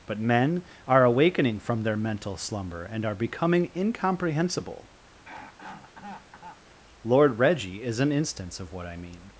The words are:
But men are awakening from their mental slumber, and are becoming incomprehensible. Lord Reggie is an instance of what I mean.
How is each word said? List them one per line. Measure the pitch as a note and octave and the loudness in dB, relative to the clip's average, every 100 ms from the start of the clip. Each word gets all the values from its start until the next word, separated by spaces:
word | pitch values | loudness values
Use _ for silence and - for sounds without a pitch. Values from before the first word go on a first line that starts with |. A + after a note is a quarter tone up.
But | - G#2+ | -8 -2
men | A2+ A#2+ C3+ F3 - - - | 2 4 4 0 -6 -16 4
are | C3 | 6
awakening | B2 A#2+ E3 F3+ C3 G#2 | 6 6 4 4 0 -2
from | - A2+ | -2 -2
their | A2 G#2+ | 0 0
mental | A2 G#2 G#2 F#2+ | -2 -4 -6 -8
slumber, | - G#2 F#2 E2+ | -6 -6 -6 -8
and | F2+ A2 | -8 -4
are | A2 | -4
becoming | G2+ A2+ - E3+ F3 F3 | -2 -4 0 2 2 0
incomprehensible. | F3 G3+ A3+ F#3+ F3+ F3 D3+ F3 - F2 - - - - - - - - - - - - - G3+ F3 - - F3 - - - - - | -2 -2 0 -2 0 0 0 -2 -2 -8 -14 -16 -20 -20 -20 -20 -18 -18 -18 -18 -18 -20 -20 -18 -18 -20 -20 -20 -20 -20 -20 -20 -12
Lord | A2+ C3 D3 A2 | 2 6 6 6
Reggie | C3+ E3 F#2 F#2+ | 4 4 -4 -8
is | B2 A2+ | -6 0
an | C#3+ | 2
instance | D3 D#3 - F2+ - | 2 -2 -6 -12 -10
of | F2+ | -12
what | F2+ F2 | -10 -10
I | E2+ | -10
mean. | F2 F2 F#2+ | -12 -14 -18